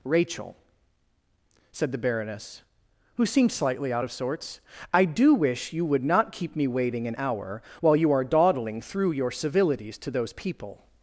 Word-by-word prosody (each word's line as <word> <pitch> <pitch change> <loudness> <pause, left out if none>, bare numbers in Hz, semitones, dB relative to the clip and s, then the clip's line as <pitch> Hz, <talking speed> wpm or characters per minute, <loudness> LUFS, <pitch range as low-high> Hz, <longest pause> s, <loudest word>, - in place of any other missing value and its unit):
"Rachel," 170 +5 -1 1.1
said - - -3
the 135 - -4
Baroness, 110 -2 -5 0.5
who 240 - +2
seemed 240 +2 +3
slightly 135 -2 -2
out 120 +1 -1
of 125 -2 -6
sorts, 130 +5 -6 0.3
"I 180 +1 +7
do 245 - +5
wish 130 - -1
you 170 +2 -2
would 140 -4 0
not 220 +9 +3
keep 180 -7 -8
me 145 -2 0
waiting 120 -2 -2
an 115 0 -6
hour 110 -5 -5 0.2
while 160 -3 +6
you 155 +1 +4
are 135 -2 +3
dawdling 130 -8 +2
through 195 -3 -1
your 135 -4 -2
civilities 145 - -1
to - - -8
those 120 -4 -3
people. 105 - -10
135 Hz, 170 wpm, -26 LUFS, 120-170 Hz, 1.1 s, I